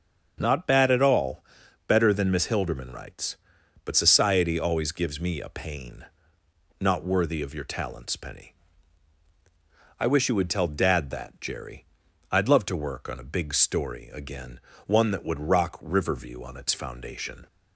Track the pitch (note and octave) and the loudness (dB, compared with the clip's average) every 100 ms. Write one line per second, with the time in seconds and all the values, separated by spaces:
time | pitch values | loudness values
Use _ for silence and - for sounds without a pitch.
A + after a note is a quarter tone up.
0 | _ _ _ - A2+ C#3+ - C3+ C3 B2+ | _ _ _ -4 0 0 4 4 6 6
1 | C#3 A2+ C2+ - _ - - _ - G#2+ | 6 4 2 -6 _ -20 -20 _ 2 4
2 | A2+ G2 F#2+ F#2 - A2 E2+ C#2 B1+ A#1 | 6 4 2 0 0 0 0 -4 -8 -12
3 | G1+ - - - _ _ _ _ - - | -14 -10 -10 -10 _ _ _ _ -4 2
4 | - - G#2 F#2+ E2+ E2 E2 E2 D#2 - | 4 4 4 4 2 0 0 0 -2 -4
5 | E2+ D2 F2 D#2 G1+ - D#2 D2 B1 G#1+ | -4 -2 -6 -6 -8 -10 -10 -10 -12 -16
6 | - _ _ _ _ _ _ _ G2 F2+ | -20 _ _ _ _ _ _ _ 0 0
7 | F2+ F#2 E2 D#2+ C#2+ C#2+ C#2 - C2 A#1 | 0 0 0 -2 -6 -8 -8 -6 -8 -8
8 | B1 - C2+ G1+ - _ _ _ _ _ | -10 -10 -10 -14 -20 _ _ _ _ _
9 | _ _ _ _ _ _ _ _ _ _ | _ _ _ _ _ _ _ _ _ _
10 | B2 C#3 - G#2+ F2+ G2+ F2 D2 F#2 F2+ | 2 2 2 0 0 0 -2 2 2 2
11 | C#2+ C2 A1+ _ - A#1 G#1+ - _ _ | 0 -8 -10 _ -10 -10 -12 -16 _ _
12 | _ _ _ F#2+ G#2+ C#3 G2 F2 D2 C2 | _ _ _ 0 6 4 4 -2 -2 -6
13 | - B1 B1 F2+ D2+ - - E2+ C#2 A#1+ | -10 -10 -6 -4 -2 0 2 0 -4 -10
14 | A1+ C2 C#2 C#2 B1+ A#1+ _ - - G#2+ | -12 -12 -10 -10 -12 -16 _ -18 2 4
15 | A2+ G2 - D2+ D2+ F#2 E2+ - D#2 F#2 | 4 0 -4 -4 2 2 2 -6 -2 -2
16 | E2 C2+ C2 A#1+ A#1+ A#1 B1 - C2 A#1+ | 0 -6 -8 -12 -12 -8 -6 -4 -8 -10
17 | A#1+ - - G#1 - _ _ | -12 -10 -12 -12 -20 _ _